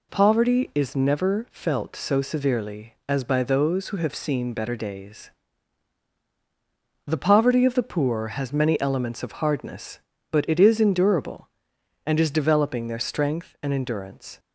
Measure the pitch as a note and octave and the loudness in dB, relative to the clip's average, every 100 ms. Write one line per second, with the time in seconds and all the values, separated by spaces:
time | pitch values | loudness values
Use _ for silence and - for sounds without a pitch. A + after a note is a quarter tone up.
0 | _ - G3+ A3 A#3 B3 B3+ D3 C#3 C3+ | _ 2 4 4 2 2 0 -2 -2 0
1 | C3+ D3 F#3 G3+ A#3+ - - C3 - - | 0 2 0 -2 -6 -6 -2 -2 -4 -10
2 | - C#3 C3+ D3 C3+ A#2+ G#2 G#2 A2 _ | -2 -2 -2 -2 0 -2 -4 -10 -14 _
3 | - C#3+ B2 C3 B2 C3+ D#3 F#3 - F#3 | -4 -4 0 -2 2 2 2 0 -4 -4
4 | D#3+ - - C3 B2 A2+ A2 A#2+ A2 G2 | -4 -4 -2 -2 -2 -4 -4 -4 -6 -8
5 | G2+ G#2 - _ _ _ _ _ _ _ | -12 -18 -20 _ _ _ _ _ _ _
6 | _ _ _ _ _ _ _ _ _ _ | _ _ _ _ _ _ _ _ _ _
7 | - D3+ F#3 G#3 A#3 B3 B3+ B3 - F3 | -6 -2 4 6 6 4 4 2 -2 0
8 | C3 A2 A2 C3 B2+ D3 D#3 D#3+ C#3 C3+ | 0 0 -4 -6 -4 0 2 2 0 0
9 | A#2+ A#2 B2 - D3+ D3 G2 F2 - - | -2 -4 -8 -2 -2 -2 -6 -12 -16 -18
10 | _ _ _ D3+ - D#3 G#3 A3 G#3+ F3+ | _ _ _ -2 0 6 6 6 2 4
11 | F#3+ F3 - - - _ _ _ _ _ | 2 2 -2 -12 -18 _ _ _ _ _
12 | - D#3 D#3+ D3 C#3+ D3+ D3 A#2+ A#2 A#2 | -2 0 2 0 2 2 2 -2 -4 -6
13 | - - D3 D#3+ - _ D3 C#3 B2+ G#2+ | -6 -2 0 -2 -8 _ -2 -2 -2 -4
14 | F#2+ C3+ - - _ | -6 -14 -20 -20 _